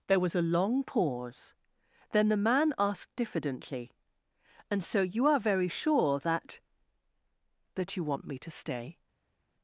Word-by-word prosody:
There 195 -1 +5
was 180 -1 0
a 175 - +3
long 185 +10 +2
pause, 125 - -2 0.6
then 215 0 +4
the 215 - +3
man 265 +9 +4
asked 200 0 -1
diffidently: 140 - -4 0.8
"And 200 -2 0
so 195 +4 +1
you 220 +9 +2
are 295 -2 +5
very 190 -6 +1
sure 170 - +2
that 165 +3 -2 1.2
that 185 -2 -3
you 180 - -2
want 145 -3 -3
me 135 - -7
to 165 - -8
stay?" 125 -1 -6
185 Hz, 145 wpm, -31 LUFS, 150-215 Hz, 1.2 s, There